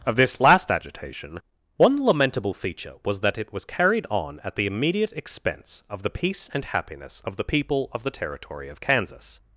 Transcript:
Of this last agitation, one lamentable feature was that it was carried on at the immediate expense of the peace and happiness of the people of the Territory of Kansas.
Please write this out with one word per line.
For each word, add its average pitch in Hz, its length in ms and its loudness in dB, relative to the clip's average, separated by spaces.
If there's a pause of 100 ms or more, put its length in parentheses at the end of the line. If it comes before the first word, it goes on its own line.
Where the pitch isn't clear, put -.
Of 131 120 0
this 127 240 4
last 151 320 6
agitation, 78 680 -6 (360)
one 277 260 6
lamentable 135 520 2
feature 82 400 -8 (100)
was 101 140 0
that 101 180 0
it 110 160 -8
was 98 120 -6
carried 190 440 0
on 101 340 -2
at 98 120 -8
the 104 100 0
immediate 156 480 0
expense - 800 -6
of 98 100 -10
the 101 80 -2
peace - 440 -4
and 139 100 -2
happiness 69 600 -6
of 101 120 -8
the 107 80 -4
people 143 480 0
of 113 120 -6
the 135 80 -2
Territory 71 580 -8
of 73 100 -16
Kansas. - 600 -2 (160)